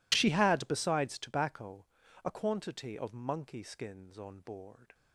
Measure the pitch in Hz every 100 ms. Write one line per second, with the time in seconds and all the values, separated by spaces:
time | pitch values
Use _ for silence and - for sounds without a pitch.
0 | _ - 233 160 202 160 127 139 - 156
1 | 139 - - 143 151 - 104 98 - _
2 | - - 180 - 214 214 196 143 127 107
3 | 113 117 123 156 139 120 101 - 110 95
4 | 92 101 98 95 90 101 95 107 120 -
5 | _